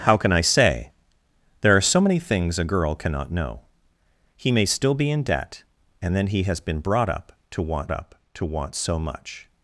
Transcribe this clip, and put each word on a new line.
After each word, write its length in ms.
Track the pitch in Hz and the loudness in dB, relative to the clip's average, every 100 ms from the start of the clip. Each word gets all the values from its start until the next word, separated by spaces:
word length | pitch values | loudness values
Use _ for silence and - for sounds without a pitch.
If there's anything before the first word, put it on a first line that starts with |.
"How 120 | - 107 | 4 4
can 140 | 104 | 4
I 100 | 85 | 2
say? 520 | - - 110 60 - _ _ _ _ _ _ _ | 4 4 4 2 -8 _ _ _ _ _ _ _
There 160 | 107 98 | 4 4
are 40 | |
so 200 | - 180 | 4 2
many 160 | 196 175 | 2 0
things 400 | 170 98 85 85 | 0 0 0 -2
a 60 | |
girl 320 | 82 95 78 | -2 0 0
cannot 360 | 76 92 71 67 | -2 -4 -4 -4
know. 300 | 87 69 52 _ _ _ _ _ _ _ | -4 -4 -8 _ _ _ _ _ _ _
He 160 | _ 131 | _ 0
may 140 | 120 | 2
still 300 | 98 - 135 | 2 0 0
be 160 | 139 147 | 0 0
in 100 | 151 | -2
debt, 420 | 131 71 - - _ _ _ _ | -2 -2 -4 -16 _ _ _ _
and 140 | 90 | -2
then 120 | 95 101 | 0 0
he 160 | 101 | 0
has 160 | 95 85 | 0 -2
been 200 | - 78 | -4 -4
brought 280 | 85 110 107 | 0 0 0
up 240 | - - _ _ | -4 -10 _ _
to 100 | - | -6
want 300 | 80 78 71 | -4 -4 -4
up 240 | 80 - - _ | -8 -8 -20 _
to 100 | - | -8
want 300 | 85 76 71 | -6 -4 -6
so 240 | - - 82 | -6 -4 -4
much. 500 | 78 - - - - _ | -4 -8 -14 -18 -20 _